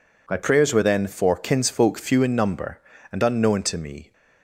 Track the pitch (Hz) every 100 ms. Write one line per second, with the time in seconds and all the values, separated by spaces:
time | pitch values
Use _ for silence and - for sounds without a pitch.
0 | _ _ - 90 - 135 143 113 101 101
1 | 98 - 92 87 - 135 123 - 117 -
2 | - 131 127 120 104 85 - - _ -
3 | - 98 120 120 110 101 98 87 76 71
4 | - _ _ _